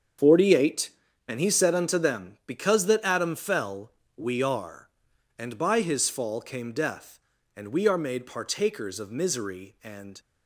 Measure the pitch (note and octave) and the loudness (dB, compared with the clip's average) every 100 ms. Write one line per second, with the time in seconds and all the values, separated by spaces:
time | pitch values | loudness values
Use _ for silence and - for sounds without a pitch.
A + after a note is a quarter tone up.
0 | _ - C#3+ E3+ G3 D#3 D3+ - - _ | _ 4 8 8 8 6 4 0 -10 _
1 | _ _ - A#2 G3 G3+ F3+ F3 F3 F3+ | _ _ -10 -2 0 2 2 2 0 2
2 | D#3+ A2+ F2+ G2+ - B2+ F#3 A3 F3+ A3 | 0 -2 -8 -18 -14 -4 2 2 4 2
3 | G3 F3+ E3+ D#3 - F3 G#2 G2 G#2+ _ | 2 0 0 -4 -2 -2 -2 -8 -14 _
4 | _ - A2+ B2 C3+ B2 E2+ D2 - _ | _ -8 -4 0 0 -2 -6 -16 -20 _
5 | _ _ _ - A#2 A2 E3+ A#3 F3 C3+ | _ _ _ -12 -12 -4 0 2 2 0
6 | - - A2+ A2+ - B2+ A#2+ A2+ D3+ F2+ | -2 -2 -4 -6 -8 -10 -6 -4 -4 -6
7 | - - _ _ _ - G#2 D3 G#3 F3+ | -16 -20 _ _ _ -16 -6 0 2 2
8 | D3 B2+ - A#2+ G#2+ - G#3 G#3+ G#2 F2+ | -2 -6 -6 -10 -8 -2 -2 -2 -8 -8
9 | G2+ A#2+ F3+ B2 G2+ F#2 F#2+ _ A2+ G2+ | -10 -4 -2 -2 -6 -8 -16 _ -18 -16
10 | G2 G2 _ _ | -16 -20 _ _